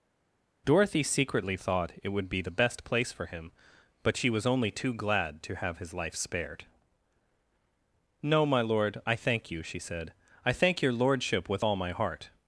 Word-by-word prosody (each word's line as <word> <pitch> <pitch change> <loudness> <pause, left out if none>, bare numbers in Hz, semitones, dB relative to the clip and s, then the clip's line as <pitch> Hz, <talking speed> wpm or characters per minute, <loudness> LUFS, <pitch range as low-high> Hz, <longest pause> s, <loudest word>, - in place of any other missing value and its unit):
Dorothy 160 +1 +5
secretly 110 -9 +1
thought 90 -1 -2
it 100 - -4
would 100 -1 -3
be 95 -1 -1
the 90 0 -6
best 120 +7 +1
place 120 0 +1
for - - -8
him, 85 -1 -12 0.5
but - - +2
she 125 - +3
was 110 +1 -1
only 125 -4 +3
too 130 +4 -3
glad 105 -9 -1
to - - -7
have - - -4
his - - -11
life - - -5
spared. - - -4 1.6
'No, 155 0 +5
my 130 -3 +4
lord, 110 -2 +1
I 115 +1 +2
thank 115 -1 -1
you,' 80 -1 -6
she 90 - -8
said.' 85 -1 -8 0.3
I 125 - +4
thank 180 +3 +3
your 135 -3 +4
lordship 125 0 +1
with 100 +3 -1
all 105 -2 +3
my 90 -1 -3
heart.' - - -4
110 Hz, 185 wpm, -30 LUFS, 95-130 Hz, 1.6 s, Dorothy